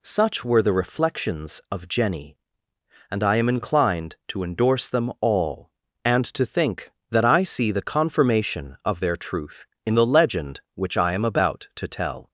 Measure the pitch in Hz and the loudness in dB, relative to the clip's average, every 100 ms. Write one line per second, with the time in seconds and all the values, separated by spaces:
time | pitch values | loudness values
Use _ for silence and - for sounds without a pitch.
0 | - - 220 - 120 117 104 92 90 - | -2 0 0 0 2 4 4 2 0 -2
1 | 160 - - 80 78 - _ 95 85 - | -2 0 -4 -4 -6 -10 _ -10 -4 -2
2 | 107 82 73 _ _ _ _ _ _ _ | 0 -2 -10 _ _ _ _ _ _ _
3 | _ 98 101 110 120 123 - 151 120 85 | _ -2 0 2 2 0 0 2 2 0
4 | 82 - - 98 87 87 123 131 - 123 | -6 -14 -10 -6 -6 0 2 2 -2 -2
5 | 117 - 120 101 80 67 - _ _ _ | -4 -2 0 2 0 -6 -16 _ _ _
6 | 120 123 123 - 127 - 147 90 - _ | 0 0 0 -2 -2 0 -2 -2 -12 _
7 | _ 113 117 156 190 - 110 98 - 151 | _ 2 4 4 2 -2 0 -2 -2 -2
8 | 160 - 127 110 107 87 71 73 - 90 | 0 2 4 2 0 -8 -10 -6 -4 -2
9 | 90 85 - 87 73 - - _ - 113 | -2 -2 -4 -6 -6 -16 -20 _ 0 2
10 | 117 151 165 90 71 69 _ - 92 - | 4 4 4 -2 -6 -12 _ -6 -2 0
11 | 87 92 113 101 90 - - - 85 - | 0 0 0 2 0 -2 -14 -10 -10 -4
12 | 82 67 62 | -6 -6 -14